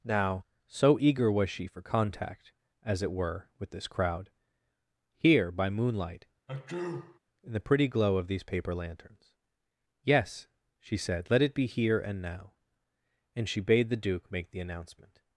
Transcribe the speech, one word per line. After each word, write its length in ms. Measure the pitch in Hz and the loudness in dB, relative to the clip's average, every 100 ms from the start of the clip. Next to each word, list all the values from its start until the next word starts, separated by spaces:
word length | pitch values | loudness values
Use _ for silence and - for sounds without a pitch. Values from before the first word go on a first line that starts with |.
now, 420 | 117 107 98 95 - _ _ | 0 0 2 -2 -8 _ _
so 320 | - 139 147 | 4 6 6
eager 320 | 147 131 113 | 4 4 2
was 200 | 101 98 | 4 0
she 160 | - 90 | -2 -10
for 160 | - | -12
contact, 680 | - 113 107 - - - - _ _ _ | -2 0 0 -2 -10 -10 -20 _ _ _
as 200 | 113 95 | -4 -2
it 100 | 95 | -2
were, 380 | 92 85 85 - _ | -2 -4 -4 -12 _
with 120 | 104 | -12
this 160 | 85 - | -10 -8
crowd; 420 | - 90 85 98 _ _ _ _ _ _ _ _ | -2 -2 -2 -10 _ _ _ _ _ _ _ _
here, 380 | _ 165 147 87 | _ 4 6 2
by 160 | 90 95 | 0 -2
moonlight, 560 | 104 123 107 87 85 - _ - 139 - 175 175 147 - _ _ _ | 0 -2 -2 -6 -10 -20 _ -12 -12 -8 -8 -6 -8 -12 _ _ _
in 100 | - | -8
the 60 | 110 | -8
pretty 280 | - 143 139 | 0 2 2
glow 300 | 117 104 95 | 2 2 2
of 100 | 90 | -2
these 160 | 95 | -6
paper 300 | - 92 90 | -4 -6 -4
lanterns. 600 | 87 85 82 - 104 _ _ _ _ _ _ _ _ | -6 -8 -12 -18 -20 _ _ _ _ _ _ _ _
Yes, 440 | - 139 104 - - _ _ _ | 2 2 2 -12 -20 _ _ _
she 180 | - 104 | -6 -4
said, 320 | - 87 87 | -2 -4 0
let 120 | 120 | 2
it 120 | 143 | 2
be 120 | 143 | 0
here 340 | 127 - 113 110 | -4 0 0 0
and 220 | 104 98 | -2 -8
now; 320 | 87 90 98 _ _ _ _ _ _ _ _ | -8 -10 -16 _ _ _ _ _ _ _ _
and 140 | - 107 | -8 -4
she 100 | 110 | -4
bade 300 | 95 113 113 | 4 4 4
the 80 | 113 | 0
Duke 340 | 101 90 _ | -2 -4 _
make 200 | 92 90 | -8 -8
the 80 | 92 | -10
announcement. 640 | 87 87 82 - - _ _ | -8 -10 -12 -20 -20 _ _